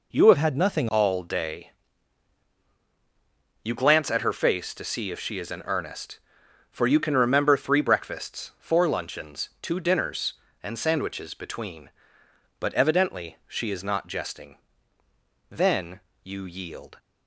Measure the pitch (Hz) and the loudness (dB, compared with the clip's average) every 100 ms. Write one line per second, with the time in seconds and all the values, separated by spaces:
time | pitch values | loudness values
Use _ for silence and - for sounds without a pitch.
0 | _ 123 214 156 156 135 196 - 117 107 | _ 8 8 8 4 2 0 2 2 4
1 | 101 92 85 92 80 80 - _ _ _ | 4 2 -2 -2 -2 -6 -14 _ _ _
2 | _ _ _ _ _ _ _ _ _ _ | _ _ _ _ _ _ _ _ _ _
3 | _ _ _ _ _ _ 110 123 139 156 | _ _ _ _ _ _ -8 2 4 4
4 | 151 117 117 101 147 92 - - 104 - | 4 0 0 2 0 0 -4 -10 -8 -6
5 | 101 85 - 101 87 87 92 95 80 73 | -6 -6 -6 -6 -6 -8 -4 -4 -4 -12
6 | - - _ _ _ _ _ - 123 151 | -14 -18 _ _ _ _ _ -2 2 2
7 | 156 139 123 139 143 139 - 143 143 107 | 2 2 4 4 4 2 2 2 4 2
8 | - 92 - - - _ - 165 175 98 | 2 -10 -10 -12 -16 _ 0 2 4 0
9 | 87 - 78 76 - _ - 175 165 180 | -4 -10 -12 -10 -12 _ -6 -4 0 0
10 | 82 - - - _ _ 92 113 160 160 | -2 -6 -8 -8 _ _ -10 -4 0 0
11 | 95 - 82 - 90 - 107 80 71 _ | -2 -6 -12 -12 -10 -8 -8 -10 -18 _
12 | _ _ _ _ _ _ 101 113 143 160 | _ _ _ _ _ _ -2 2 2 2
13 | 190 92 82 - _ - 113 95 98 101 | 0 -2 -10 -14 _ -6 -4 -4 -2 -4
14 | 90 90 78 - 73 65 _ _ _ _ | -2 -8 -6 -12 -16 -20 _ _ _ _
15 | _ _ _ _ _ - 185 120 85 92 | _ _ _ _ _ 0 2 2 -4 -14
16 | _ _ 95 98 92 90 87 73 71 - | _ _ -10 -8 -6 -8 -8 -10 -14 -20
17 | _ _ | _ _